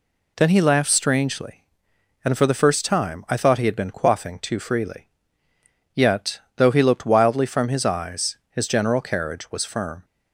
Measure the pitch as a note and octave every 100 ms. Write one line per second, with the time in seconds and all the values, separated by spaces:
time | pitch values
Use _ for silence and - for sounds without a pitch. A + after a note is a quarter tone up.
0 | _ _ _ - D#3+ G3 D#3 C#3+ D3 -
1 | D3 C3 C3+ - - _ _ _ _ _
2 | _ _ B2+ C3 C3+ C3 D3 C#3+ - F#3
3 | G2 E2 - A#2+ C#3 B2+ A#2 G#2 F#2+ -
4 | - G#2+ F#2+ F2+ - A2 - A#2+ G2+ -
5 | _ _ _ _ _ _ _ _ _ -
6 | B2 G2+ - - _ - B2+ C#3+ C3 B2
7 | A2+ A2 A#2 C3 C3 C#3 B2 C3+ A#2+ F2
8 | E2+ F2+ - - _ - - A#2+ G#2+ B2
9 | - F#2 D#2+ E2+ - E2 - A2+ F2+ E2+
10 | _ _ _